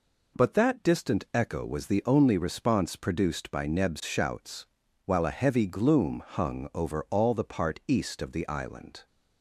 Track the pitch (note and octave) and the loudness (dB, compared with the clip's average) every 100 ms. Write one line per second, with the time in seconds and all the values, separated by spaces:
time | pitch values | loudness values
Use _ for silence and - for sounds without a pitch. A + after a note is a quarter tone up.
0 | _ _ _ - B2 - B3 B3+ - E3+ | _ _ _ 0 2 4 2 2 0 0
1 | - G2 - A#2+ A2+ C#2+ A#1 D2 D2 G2+ | 0 -2 0 -2 -2 -4 -4 -6 0 0
2 | - C#3+ C#3 F#2+ E2+ - A#2+ A2 F2 - | 4 6 6 4 0 -2 0 2 0 -4
3 | - E2 F#2 - - C#2+ D2 E2 F#2+ D2+ | -4 0 0 0 -6 -4 -2 0 0 -2
4 | - - D2 A#1 - - - _ _ _ | -6 -2 -2 -4 -12 -16 -16 _ _ _
5 | - F2+ D#2+ - C3+ B2 G2+ F#2 B2 D#3 | -2 0 0 0 0 2 0 0 4 4
6 | D#2 B1 - - D#2 B1+ C#2 - D#2+ D2+ | 2 -4 -6 -2 -2 -2 -8 -4 -4 -4
7 | - G2+ A#2 A2+ - - E2 - - A#2+ | -2 0 2 0 -4 -2 -2 -2 -2 -2
8 | - - C#2+ E2 - D2 B1 A#1 - - | -2 -8 -6 -6 -4 -6 -6 -12 -16 -20
9 | - _ _ _ | -20 _ _ _